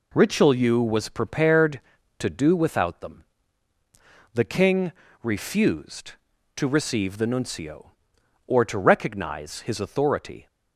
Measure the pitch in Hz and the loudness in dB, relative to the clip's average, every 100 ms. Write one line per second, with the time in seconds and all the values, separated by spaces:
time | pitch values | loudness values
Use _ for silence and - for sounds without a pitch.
0 | _ - 214 - 165 127 120 117 117 110 | _ 2 2 6 4 4 2 2 2 -2
1 | - - 110 - 160 160 160 143 _ _ | -4 -6 -6 0 2 4 2 -2 _ _
2 | _ _ 107 78 143 180 160 - 90 - | _ _ -6 0 0 2 0 0 -2 -4
3 | 82 87 _ _ _ _ _ _ _ _ | -18 -18 _ _ _ _ _ _ _ _
4 | _ - _ 117 113 - 190 190 180 - | _ -20 _ -4 -2 2 2 2 -2 -8
5 | _ _ 117 104 - 196 202 78 71 - | _ _ -6 -4 -2 0 2 0 -8 -18
6 | - - _ _ _ - 139 151 - 117 | -18 -20 _ _ _ -6 0 0 0 -4
7 | 95 101 113 127 120 - 78 76 - _ | -4 -4 -4 -2 -6 -10 -12 -14 -20 _
8 | _ _ _ _ - 123 117 104 104 202 | _ _ _ _ 0 2 2 2 4 4
9 | 139 104 80 76 76 - - 104 98 - | 0 -6 -8 -8 -12 -12 -8 -6 -4 -2
10 | 143 101 - 58 _ _ _ | 0 -2 -6 -18 _ _ _